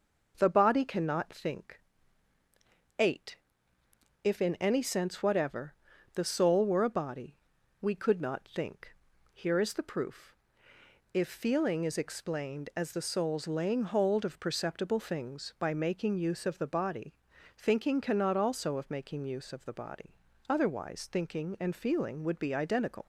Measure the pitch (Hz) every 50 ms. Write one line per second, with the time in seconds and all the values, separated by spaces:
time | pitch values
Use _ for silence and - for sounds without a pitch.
0 | _ _ _ _ _ _ _ - 196 185 175 202 202 214 240 269 262 - - 190
1 | 165 156 147 165 - - - - - 165 143 - - - - - _ _ _ _
2 | _ _ _ _ _ _ _ _ _ _ _ _ _ _ _ _ _ _ _ -
3 | 220 185 - - _ - - _ _ _ _ _ _ _ _ _ _ _ _ _
4 | _ _ _ _ - 202 202 - 190 175 165 - 185 196 233 269 247 - - 190
5 | 180 180 - - - 202 202 185 151 135 - 117 135 151 _ _ _ - - -
6 | - _ - - 170 - - - 185 170 175 190 214 208 180 180 220 240 220 180
7 | 151 135 123 127 120 147 _ _ _ _ _ _ _ _ _ _ - 208 202 -
8 | - 226 208 180 156 127 135 - _ - - - 147 92 - _ - - - _
9 | _ _ _ _ _ _ _ - - 170 170 175 208 208 - - - - - 180
10 | 139 - - - - - _ _ _ _ _ _ _ - - - - - _ _
11 | _ _ - 185 175 - - - - 226 254 302 320 233 170 160 170 160 156 170
12 | 147 - - - _ 180 160 151 143 135 139 147 143 - _ - 175 156 - 170
13 | 160 - - 190 165 160 156 156 - 160 156 160 165 190 233 254 226 175 196 214
14 | 196 190 202 220 214 180 - _ - 170 151 - - 165 - - 190 180 220 220
15 | - - 175 151 123 123 139 143 - - - _ 170 160 156 156 156 165 185 -
16 | - 214 202 185 170 165 175 - - 190 160 - 170 151 - 165 185 190 170 117
17 | - 151 _ _ _ _ _ - - - _ - - - 214 226 - 302 269 277
18 | - - 214 202 196 190 185 190 202 233 254 - - 165 143 135 139 - 147 139
19 | 135 - 151 147 139 135 131 131 - - - 127 - - 117 - 117 - - -
20 | - - _ _ _ _ _ _ _ - 269 302 302 196 135 110 - - - -
21 | - - - 180 170 165 - 160 156 175 196 - 180 180 175 - - 233 320 330
22 | 180 110 123 151 156 160 170 - 160 139 135 139 151 165 214 247 233 139 - -
23 | -